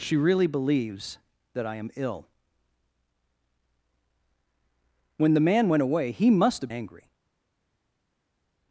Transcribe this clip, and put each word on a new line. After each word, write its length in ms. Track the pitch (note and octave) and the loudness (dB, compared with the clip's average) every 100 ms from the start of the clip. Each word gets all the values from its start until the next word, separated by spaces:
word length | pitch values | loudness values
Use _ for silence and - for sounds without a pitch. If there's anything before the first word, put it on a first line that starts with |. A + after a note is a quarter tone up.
She 160 | - D#3 | -2 0
really 300 | D#3 F#3+ F3+ | 2 2 0
believes 720 | C#3+ C3+ C#3+ A2+ G2 - - _ _ _ | 0 0 -2 -2 -10 -16 -18 _ _ _
that 120 | B2 | -8
I 100 | A2+ | -8
am 160 | A2 A2 | -8 -10
ill. 320 | - C3 F#2 - _ _ _ _ _ _ _ _ _ _ _ _ _ _ _ _ _ _ _ _ _ _ _ _ _ _ _ _ - | -6 -6 -6 -14 _ _ _ _ _ _ _ _ _ _ _ _ _ _ _ _ _ _ _ _ _ _ _ _ _ _ _ _ 0
When 180 | D#3 | 2
the 40 | D#3 | 4
man 300 | D#3 A3 G#3+ | 4 2 2
went 160 | D#3 | 2
away 300 | C3 E3 B2 | 0 -2 -4
he 180 | A#2+ A3+ | 0 4
must 300 | G3 A3+ - | 4 2 0
have 100 | B2 | -10
angry. 380 | A#2+ G#2 E2+ _ _ _ _ _ _ _ _ _ _ _ _ _ _ _ _ _ | -10 -12 -16 _ _ _ _ _ _ _ _ _ _ _ _ _ _ _ _ _